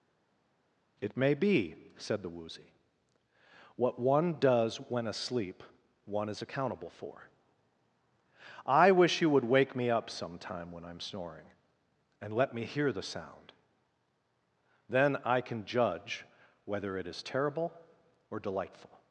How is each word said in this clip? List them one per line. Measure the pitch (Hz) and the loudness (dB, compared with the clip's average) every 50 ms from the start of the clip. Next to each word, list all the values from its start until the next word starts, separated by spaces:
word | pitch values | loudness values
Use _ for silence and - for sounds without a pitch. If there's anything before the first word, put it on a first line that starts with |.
| _ _ _ _ _ _ _ _ _ _ _ _ _ _ _ _ _ _ _ _ | _ _ _ _ _ _ _ _ _ _ _ _ _ _ _ _ _ _ _ _
"It | - 104 - | -8 -6 -2
may | 127 131 139 147 | 2 2 2 2
be," | 143 196 208 202 139 95 78 - - - - - | 2 2 4 4 2 2 0 -8 -14 -20 -20 -20
said | - - - 113 101 | -16 -4 -4 -4 -4
the | 95 87 | -4 -8
Woozy. | 85 85 82 82 - - - - _ _ _ _ _ _ _ _ _ _ _ _ _ _ _ _ - - - - _ | -10 -10 -12 -14 -16 -18 -20 -20 _ _ _ _ _ _ _ _ _ _ _ _ _ _ _ _ -20 -20 -20 -20 _
"What | - 120 123 - - | 0 0 0 0 0
one | 120 131 139 147 170 180 160 123 | 0 2 4 4 2 0 0 2
does | 139 131 123 120 113 113 - - | 4 4 6 6 4 0 -2 -8
when | 135 - 123 120 117 | -10 -4 -4 -4 -2
asleep | 110 95 - - - 127 123 101 90 92 _ - - _ _ _ _ _ _ _ | -4 -6 -6 -6 -4 -2 -2 -2 -4 -8 _ -20 -20 _ _ _ _ _ _ _
one | - 101 104 104 107 | -6 -4 -4 -2 -4
is | 104 - | -6 -8
accountable | 117 - - 139 135 123 98 85 87 82 | -10 -8 -6 -4 -4 -4 -4 -6 -10 -14
for. | - - - 71 - - - - _ _ _ _ _ _ _ _ _ _ _ _ _ _ _ _ _ _ _ _ _ _ - - - - - | -12 -14 -14 -14 -14 -16 -20 -20 _ _ _ _ _ _ _ _ _ _ _ _ _ _ _ _ _ _ _ _ _ _ -20 -20 -20 -8 0
I | - 131 151 175 196 | 4 6 8 8 8
wish | 190 180 180 160 - - | 8 8 6 6 4 2
you | 170 156 | 4 6
would | 143 135 120 | 6 4 4
wake | 113 131 135 135 - - | 6 6 6 4 4 0
me | 127 123 120 | -2 0 2
up | 117 110 - - | 0 0 -2 -4
sometime | - - - 82 87 87 - - 92 87 85 87 | -10 -10 -10 -10 -10 -12 -12 -10 -10 -10 -10 -10
when | 85 85 82 | -12 -14 -14
I'm | 85 87 87 | -14 -12 -12
snoring | - - - 101 87 85 78 78 78 92 - _ _ _ _ _ _ _ _ _ _ _ _ _ | -12 -10 -10 -8 -10 -10 -10 -14 -20 -20 -20 _ _ _ _ _ _ _ _ _ _ _ _ _
and | 107 107 107 | -12 -4 0
let | 117 131 131 117 | 0 0 0 0
me | 117 117 | -8 -8
hear | 104 - 143 147 139 | -6 -4 -2 -2 0
the | 104 95 87 | -2 -4 -8
sound. | - - 95 80 - 67 78 - - _ _ _ _ _ _ _ _ _ _ _ _ _ _ _ _ _ _ _ _ _ _ _ _ _ _ _ - | -8 -10 -10 -12 -14 -20 -20 -20 -20 _ _ _ _ _ _ _ _ _ _ _ _ _ _ _ _ _ _ _ _ _ _ _ _ _ _ _ 0
Then | 110 131 139 143 135 - - | 4 4 4 4 4 0 0
I | 117 123 127 | 2 0 0
can | 127 - 123 113 98 | 0 -2 -8 -8 -6
judge | 92 110 123 120 101 85 82 - - - - - _ _ _ - _ _ _ _ | -2 2 2 2 2 0 -4 -8 -10 -10 -10 -10 _ _ _ -20 _ _ _ _
whether | - 101 101 92 101 95 | -6 -4 -4 -4 -4 -4
it | 95 87 | -4 -6
is | 87 82 - - | -8 -10 -10 -12
terrible | - - 131 143 147 139 160 165 170 - - - _ _ _ _ _ _ _ _ _ | -6 -4 -2 -2 -2 -2 -4 -6 -6 -8 -14 -20 _ _ _ _ _ _ _ _ _
or | 110 110 | -10 -8
delightful." | 104 104 95 95 87 82 - - - - - - _ _ | -6 -4 -2 -2 -4 -4 -10 -20 -20 -20 -20 -20 _ _